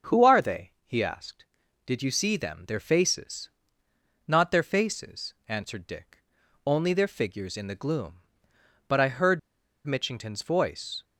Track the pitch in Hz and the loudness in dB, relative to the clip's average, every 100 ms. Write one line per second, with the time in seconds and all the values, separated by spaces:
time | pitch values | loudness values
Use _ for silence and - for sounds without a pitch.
0 | - 226 247 247 123 85 95 _ _ 120 | 2 6 8 8 4 -6 -10 _ _ -2
1 | 95 - - - _ _ _ _ - 123 | -2 -6 -16 -20 _ _ _ _ -6 -4
2 | 135 - 202 202 95 82 90 107 - 170 | -2 -2 -2 -2 -4 -10 -8 -8 0 2
3 | 180 - - - - _ _ _ _ _ | 2 -2 -8 -16 -16 _ _ _ _ _
4 | _ _ - 160 175 175 160 196 220 - | _ _ 0 2 4 2 2 0 0 -4
5 | - 98 - _ - 107 98 104 85 92 | -12 -14 -14 _ -8 -8 -6 -12 -10 -12
6 | - _ _ _ _ _ - 147 170 185 | -14 _ _ _ _ _ 0 2 2 2
7 | 196 - 104 104 95 - 98 98 139 156 | 0 0 -4 -4 -8 -8 -8 -6 -4 -4
8 | 85 87 _ _ _ _ _ _ _ 135 | -6 -14 _ _ _ _ _ _ _ 2
9 | 135 127 180 180 _ _ _ _ 147 131 | 2 4 2 2 _ _ _ _ -4 -4
10 | - 120 113 104 - 175 120 - - - | -4 -8 -8 -10 -2 0 0 -4 -12 -14
11 | _ | _